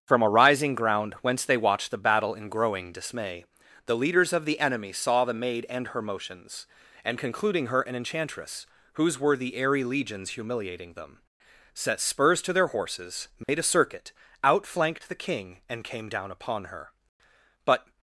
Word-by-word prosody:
From 115 Hz, -, +5 dB
a 110 Hz, -, +5 dB
rising 140 Hz, +5 st, +7 dB
ground 105 Hz, -3 st, +1 dB
whence 125 Hz, 0 st, 0 dB
they -, -, +4 dB
watched 100 Hz, -3 st, +1 dB
the -, -, -4 dB
battle 110 Hz, +2 st, +3 dB
in 105 Hz, -1 st, -13 dB
growing 100 Hz, -5 st, -2 dB
dismay, 90 Hz, -4 st, -8 dB, 0.4 s
the -, -, +1 dB
leaders 175 Hz, +8 st, +3 dB
of 170 Hz, -3 st, 0 dB
the 150 Hz, 0 st, -1 dB
enemy 120 Hz, -10 st, 0 dB
saw 125 Hz, +4 st, +2 dB
the 125 Hz, -, -2 dB
maid 120 Hz, +1 st, -4 dB
and 125 Hz, -2 st, -5 dB
her -, -, -5 dB
motions, 95 Hz, -4 st, -9 dB, 0.4 s
and, 120 Hz, +1 st, -2 dB
concluding 160 Hz, -, -1 dB
her 130 Hz, +2 st, +2 dB
an 125 Hz, 0 st, -7 dB
enchantress, 145 Hz, +6 st, -6 dB, 0.3 s
whose 155 Hz, -3 st, +1 dB
were 145 Hz, 0 st, +3 dB
the 125 Hz, 0 st, -6 dB
airy 135 Hz, +1 st, +2 dB
legions 110 Hz, -7 st, -4 dB
humiliating 105 Hz, -8 st, -7 dB
them, -, -, -16 dB, 0.5 s
set -, -, -2 dB
spurs 180 Hz, -, +4 dB
to 185 Hz, -, -2 dB
their 185 Hz, -1 st, +5 dB
horses, 90 Hz, -, -6 dB
made -, -, -2 dB
a -, -, -1 dB
circuit, -, -, +2 dB, 0.3 s
outflanked 160 Hz, -1 st, +2 dB
the 180 Hz, -, -8 dB
king, 95 Hz, -, -7 dB
and 115 Hz, -2 st, -7 dB
came 110 Hz, -3 st, -9 dB
down -, -, -6 dB
upon -, -, -7 dB
her. -, -, -14 dB, 0.7 s
But -, -, +3 dB
120 Hz, 175 wpm, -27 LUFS, 105-140 Hz, 0.7 s, rising